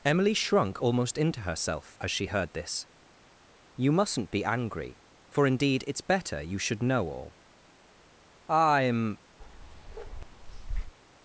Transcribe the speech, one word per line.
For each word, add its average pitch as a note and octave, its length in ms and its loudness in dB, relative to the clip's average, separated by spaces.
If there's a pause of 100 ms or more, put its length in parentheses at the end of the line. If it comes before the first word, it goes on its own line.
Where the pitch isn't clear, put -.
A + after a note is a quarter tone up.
Emily F#3 300 4
shrunk D3+ 500 2
almost B2 360 2
into D3+ 240 0
herself E2+ 580 -4
as F#2+ 120 -4
she G2+ 160 -2
heard F#2 260 -2
this. - 340 -8 (880)
"You C3 160 2
mustn't D#3+ 400 0
be G2 140 0
angry, G2 520 -4 (300)
for C#3+ 180 2
indeed C3 420 2
it's C#3 140 -6
better F3+ 400 -2
you F2 160 -4
should G#2+ 240 -2
know G2+ 540 -2
all." - 20 -20 (1080)
"I'm C3+ 720 4 (2000)